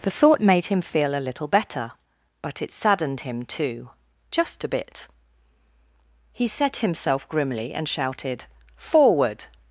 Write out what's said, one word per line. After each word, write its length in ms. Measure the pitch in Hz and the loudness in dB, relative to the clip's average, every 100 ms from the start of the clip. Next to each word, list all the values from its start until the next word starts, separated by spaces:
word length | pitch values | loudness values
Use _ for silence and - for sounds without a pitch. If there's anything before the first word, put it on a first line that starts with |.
The 100 | 202 | -4
thought 300 | - 302 311 | 4 6 6
made 240 | 202 180 | 4 4
him 160 | - 190 | 2 -2
feel 320 | - 156 143 | 0 0 0
a 80 | 143 | -2
little 260 | 131 123 151 | -4 -6 0
better, 440 | 196 214 135 117 - _ _ _ _ | 0 0 -8 -8 -12 _ _ _ _
but 200 | 147 - | -10 -8
it 100 | - | -8
saddened 500 | - 214 190 151 135 | 0 2 2 0 -4
him, 260 | 135 120 | -6 -8
too, 460 | 120 - 143 117 123 _ _ _ _ | -6 -4 -4 -4 -14 _ _ _ _
just 320 | - 339 - | -2 -2 -4
a 60 | - | -4
bit. 420 | 127 - - - _ _ _ _ _ _ _ _ _ _ _ _ | -4 -4 -14 -14 _ _ _ _ _ _ _ _ _ _ _ _
He 140 | - 240 | -4 -4
set 300 | - 277 - | 0 -2 0
himself 500 | 208 160 156 135 - | -2 0 0 -2 -2
grimly 440 | 156 139 117 120 | -2 0 -2 -6
and 160 | 156 156 | -6 -4
shouted: 560 | - 131 127 135 127 - - - _ | -2 -4 -4 -6 -8 -10 -20 -20 _
"Forward!" 680 | - 320 269 156 120 107 - _ _ | 2 6 6 6 2 0 -14 _ _